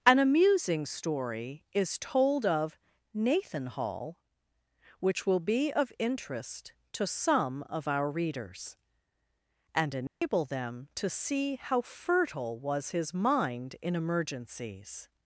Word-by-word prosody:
An 255 +2 +11
amusing 275 - +6
story 130 -2 -4
is 195 -4 +1
told 270 -1 +3
of 155 -4 +1 0.4
Nathan 220 - 0
hall 125 - -5 0.8
which 190 0 +1
will 190 -2 +4
be 235 - +1
of 285 -5 +2
interest 245 +3 -4 0.2
to - - -1
some 145 - +2
of 155 +1 -6
our 145 0 +1
readers, 145 - -5 1.0
and 155 -4 +1
enable 155 - -1
them 130 0 -6
to 195 - -1
see 275 +7 -1
how 255 -1 0
fertile 235 - 0
was 145 +1 -3
his 170 -2 -2
mind 180 - +1
in 175 +1 -1
emergencies. 130 - -4
165 Hz, 120 wpm, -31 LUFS, -, 1.0 s, An